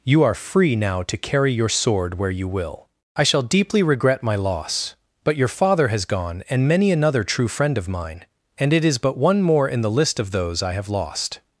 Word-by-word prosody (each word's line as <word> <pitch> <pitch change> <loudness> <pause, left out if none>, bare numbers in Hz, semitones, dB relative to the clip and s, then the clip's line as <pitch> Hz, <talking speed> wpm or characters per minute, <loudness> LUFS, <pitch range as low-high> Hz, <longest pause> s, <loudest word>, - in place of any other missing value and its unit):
You 150 +4 +5
are - - +3
free 185 -10 +1
now 95 -4 -2
to - - -5
carry 140 -2 0
your 115 -2 0
sword 90 -6 0
where 95 -1 -2
you 95 0 -5
will. 95 0 -7 0.3
I - - +1
shall 145 0 +4
deeply 195 - +2
regret 135 -4 +2
my 110 -2 -1
loss, 95 -5 -3 0.3
but 150 - +1
your 130 -3 +1
father 190 -3 +2
has 110 -3 -2
gone 90 -2 -5
and 130 0 +1
many 190 +5 +4
another 150 -8 +2
true 120 +3 0
friend 145 +3 -1
of 95 -4 -5
mine, 85 -2 -9 0.3
and 140 +3 +1
it 165 -1 +4
is 160 -5 +3
but 130 +2 -1
one 185 +9 +3
more 155 -5 +3
in 120 - -2
the 105 -2 -1
list 150 +2 +1
of 105 -6 -4
those 85 -3 -2
I 90 -1 -4
have 100 +1 -7
lost. 95 -7 -4
125 Hz, 220 wpm, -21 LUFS, 95-150 Hz, 0.3 s, You